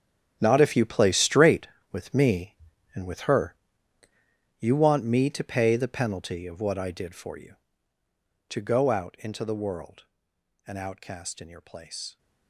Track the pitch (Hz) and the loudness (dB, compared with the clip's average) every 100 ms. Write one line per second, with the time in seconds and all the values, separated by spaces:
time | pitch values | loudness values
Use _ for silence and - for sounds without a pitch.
0 | _ _ _ _ 110 135 147 120 110 - | _ _ _ _ 4 6 6 4 0 4
1 | 101 87 - 131 160 98 - _ _ 95 | 4 4 2 6 6 4 -4 _ _ -12
2 | - 127 139 90 90 _ - _ _ - | -4 2 2 0 -6 _ -20 _ _ -12
3 | 92 85 - 131 82 _ _ _ _ _ | -10 -6 0 0 0 _ _ _ _ _
4 | _ _ _ _ _ _ 113 143 151 147 | _ _ _ _ _ _ -2 4 4 4
5 | 113 120 139 - - 127 113 117 127 - | 2 2 2 -2 -4 2 2 2 -2 -2
6 | 120 92 - 87 87 85 104 95 95 87 | -4 -4 -8 -10 -10 -6 -4 -4 -6 -8
7 | 87 - - 82 - - _ _ _ _ | -12 -12 -14 -14 -18 -20 _ _ _ _
8 | _ _ _ _ _ - 101 120 139 104 | _ _ _ _ _ -8 0 2 2 0
9 | 87 - 110 107 110 107 104 85 76 - | -4 -12 -12 -8 -6 -4 -4 -6 -12 -20
10 | _ _ _ _ _ _ - 98 95 95 | _ _ _ _ _ _ -14 -10 -10 -12
11 | - 90 87 - 82 85 _ 85 82 - | -14 -12 -12 -14 -16 -18 _ -18 -16 -14
12 | - _ _ _ | -14 _ _ _